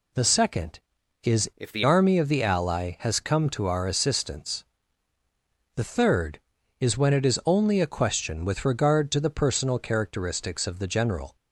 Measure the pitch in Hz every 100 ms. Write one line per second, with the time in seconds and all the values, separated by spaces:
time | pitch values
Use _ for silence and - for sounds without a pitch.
0 | _ - 120 - 226 - 76 - _ _
1 | _ _ - 113 104 _ 98 110 120 180
2 | 190 185 143 143 107 90 87 87 90 -
3 | 113 - - 156 151 - 98 90 95 90
4 | 143 - - 76 - - _ _ _ _
5 | _ _ _ _ _ _ _ - - -
6 | 240 110 78 - _ _ _ _ 123 117
7 | 143 139 135 - - 190 214 202 160 -
8 | 117 - - 80 90 95 139 120 147 151
9 | 143 147 151 - 143 - 131 123 - 110
10 | 104 104 90 - 98 87 - 90 95 110
11 | 117 85 78 _ _